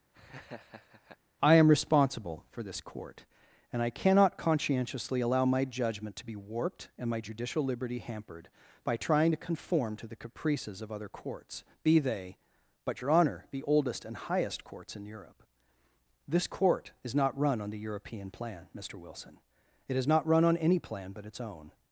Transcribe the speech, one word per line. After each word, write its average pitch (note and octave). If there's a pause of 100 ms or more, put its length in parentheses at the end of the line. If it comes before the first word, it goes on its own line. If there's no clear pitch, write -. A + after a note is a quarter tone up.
(1400)
I D3+
am D#3
responsible C3+
for A#2+
this G2+
court, - (480)
and A#2+
I A#2+
cannot F#3+
conscientiously B2+
allow B2
my C3
judgment A2
to -
be A#2
warped A2 (100)
and A#2
my A#2
judicial A2+
liberty B2
hampered G#2 (360)
by A#2+
trying D#3+
to D#3
conform C3+
to A2+
the A2+
caprices A#2
of G#2+
other G#2
courts, - (180)
be D#3+
they" G#2+ (500)
"But, B2+
your C3
honor, D3
the C3+
oldest C#3
and A2+
highest E3
courts -
in G2+
Europe" G#2 (840)
"This D#3+
court - (120)
is A#2
not C#3
run C#3
on G#2
the G#2+
European G#2
plan, G2
Mister G2+
Wilson; E2+ (500)
it C3
is C3
not D#3+
run D#3+
on E3
any E3
plan G2
but G2+
its -
own. E2 (220)